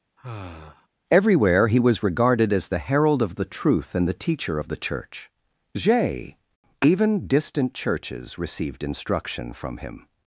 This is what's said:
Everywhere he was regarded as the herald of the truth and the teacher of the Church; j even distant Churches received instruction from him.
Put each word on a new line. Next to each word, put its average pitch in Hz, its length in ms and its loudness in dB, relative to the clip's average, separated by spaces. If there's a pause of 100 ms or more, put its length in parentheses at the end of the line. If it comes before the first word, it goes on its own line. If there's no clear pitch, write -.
(1120)
Everywhere 120 580 6
he 120 100 4
was 117 240 4
regarded 113 480 2
as 95 160 0
the 90 120 -2
herald 139 440 2
of 87 140 -4
the 98 80 -2
truth - 500 -2
and 90 140 2
the 95 40 -2
teacher 98 460 -4
of 73 120 -6
the 73 80 -4
Church; - 520 -10 (460)
j 104 600 0 (480)
even 185 440 2
distant 131 480 0
Churches 64 640 -6
received 78 440 -6
instruction 71 680 -6
from 62 240 -10
him. 57 300 -14 (220)